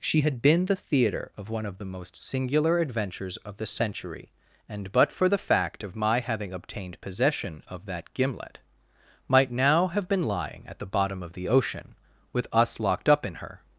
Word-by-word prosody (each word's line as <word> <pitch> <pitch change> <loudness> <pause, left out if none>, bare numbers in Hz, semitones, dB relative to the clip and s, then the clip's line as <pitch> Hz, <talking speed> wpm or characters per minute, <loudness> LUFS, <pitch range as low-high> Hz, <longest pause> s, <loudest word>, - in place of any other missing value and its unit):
She 155 - +3
had 145 -5 0
been 160 +8 +5
the 195 0 +1
theatre 125 - 0
of 105 +1 -11
one 110 -1 -4
of 95 -2 -8
the 105 - -9
most 95 -2 -9
singular 150 +6 +2
adventures 105 - -3
of 105 -1 -14
the 110 - -5
Century, 105 -2 0 0.3
and, 100 -2 -9
but - - +5
for 185 - +2
the 200 +1 +2
fact 110 - 0
of 95 - -9
my 110 +2 +1
having 110 -6 -4
obtained 90 0 -9
possession 100 - -1
of 90 +2 -11
that 90 -4 -8
gimlet, 130 -1 -3 0.7
might 130 -1 +5
now 145 +8 +4
have 180 +1 -3
been 195 -3 +1
lying 90 - -4
at - - -14
the - - -6
bottom 95 -1 -1
of 85 0 -11
the 90 +2 -6
ocean, 130 +2 +1 0.4
with 125 - -2
us 115 0 +4
locked 100 +3 +1
up 150 -4 +5
in 90 -5 -7
her. - - -12
110 Hz, 195 wpm, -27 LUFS, 95-140 Hz, 0.7 s, been